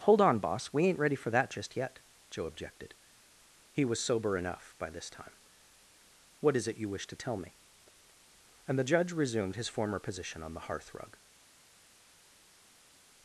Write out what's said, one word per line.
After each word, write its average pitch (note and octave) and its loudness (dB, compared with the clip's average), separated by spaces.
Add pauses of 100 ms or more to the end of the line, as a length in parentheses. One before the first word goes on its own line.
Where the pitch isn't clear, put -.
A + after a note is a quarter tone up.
"Hold G#3 8
on, D#3 8
boss, F#2 -2
we D#3 4
ain't F3+ 2
ready D3 2
for - -6
that B2 2
just - -10
yet!" B2 -4 (320)
Joe F2+ -4
objected. - -12 (760)
He D3 0
was A#2 0
sober G#2+ 2
enough, F2+ -6
by E2 -6
this E2 -12
time. - -18 (1040)
"What D3 4
is A2+ 0
it G#2 -6
you G#2+ -4
wish G2 -6
to - -14
tell A#2+ -4
me?" - -10 (1080)
And C3+ 0
the C3 0
judge F3 2
resumed A2+ 0
his A2+ -6
former G#2 -2
position F2+ -8
on D#2+ -8
the E2 -10
hearth - -8
rug. - -14 (2000)